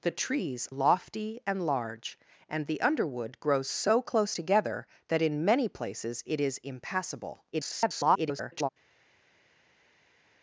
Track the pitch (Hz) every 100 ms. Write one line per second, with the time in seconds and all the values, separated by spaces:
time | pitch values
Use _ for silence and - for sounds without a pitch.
0 | 175 165 - 269 170 123 - 135 135 180
1 | - 220 214 226 - 190 165 131 113 113
2 | - - _ _ _ 156 147 156 269 302
3 | 170 123 117 - 151 139 135 - - 226
4 | 240 226 208 - 160 196 135 107 - _
5 | _ 160 160 147 175 254 240 - 107 107
6 | 113 120 - 143 139 127 135 127 - 180
7 | - 131 92 - _ 156 - - 226 -
8 | 151 185 151 139 117 - 139 _ _ _
9 | _ _ _ _ _ _ _ _ _ _
10 | _ _ _ _